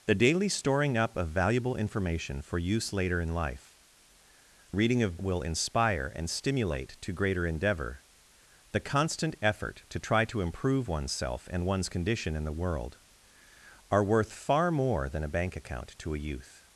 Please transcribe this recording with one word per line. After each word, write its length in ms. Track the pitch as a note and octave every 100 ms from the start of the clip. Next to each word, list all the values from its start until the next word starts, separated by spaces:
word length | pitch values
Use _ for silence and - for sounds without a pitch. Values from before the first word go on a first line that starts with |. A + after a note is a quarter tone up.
| -
The 80 |
daily 340 | G2+ A#2+ F3 G3+
storing 480 | - C#3 C3+ D3 A#2
up 180 | A2+
of 140 | - E2
valuable 460 | E2+ F2+ B2 A#2+
information 680 | A2+ G#2+ A2+ F2+ E2 - C#2
for 160 | - F2
use 340 | F2 A2 -
later 300 | G2+ F#2 F2+
in 140 | E2
life, 420 | E2+ D#2 B1+ - - - _ - - - - - - -
reading 280 | F#2 A#2 B2
of 120 | G#2+ E2+
will 220 | F#2+ F2+
inspire 680 | D2 D#2+ - A2+ A2+ E2+ C2+
and 140 | - E2
stimulate 680 | - C#3 C3+ G2 C2+ C2+ -
to 100 | -
greater 320 | F2+ G2 F2+
endeavor, 540 | E2+ D#2+ G2 F2 A#1+ C2 - - - - - - -
the 80 | G#2+
constant 540 | - C#3 D#3+ - D#3+ -
effort 400 | G#2+ G#2 A#1 - -
to 80 | F2
try 260 | - A2
to 160 | A2+ A2+
improve 480 | F2 - C3 C3+ A#2
oneself 600 | D#2 C2+ - C2 B1 -
and 140 | F2+ F2
one's 240 | F#2+ F2+
condition 440 | F#2 F2 A#2 F2
in 100 | D#2
the 140 | D2+ D2+
world, 380 | F2+ D2+ A#1+ - - - - - - - - - -
are 120 | G#2
worth 300 | G2+ A2 G2+
far 380 | - - C#3+ F3
more 360 | D#3 C3 F2+ C2+
than 160 | D#2
a 60 | D2+
bank 260 | E2+ F2+
account 400 | D#2+ - B1 - -
to 160 | E2+
a 40 | D2+
youth. 440 | D2+ C2 - - -